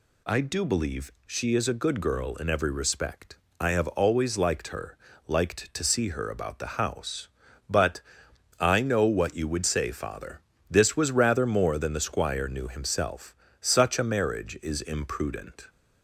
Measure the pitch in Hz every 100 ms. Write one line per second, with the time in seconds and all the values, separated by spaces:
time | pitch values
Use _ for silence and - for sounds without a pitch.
0 | _ _ - 113 139 190 185 90 76 65
1 | 69 _ - - 120 117 120 117 160 127
2 | 85 65 64 - 80 78 78 69 - -
3 | - - - - _ _ 85 87 80 -
4 | 101 120 127 107 87 76 - - 50 -
5 | - - - 78 87 - - - 87 -
6 | 113 - 53 53 53 - 60 - 101 -
7 | - - - _ - - - 101 90 -
8 | - - - _ _ _ 87 98 135 117
9 | 110 98 85 87 80 85 90 - 65 -
10 | 53 - - - _ _ _ 92 - -
11 | 147 127 117 117 123 104 90 76 78 78
12 | - - 80 67 67 65 64 67 65 -
13 | 65 - - _ _ _ - - 127 -
14 | 117 107 80 57 55 - 80 73 71 76
15 | 71 - 73 60 - - - _ _ _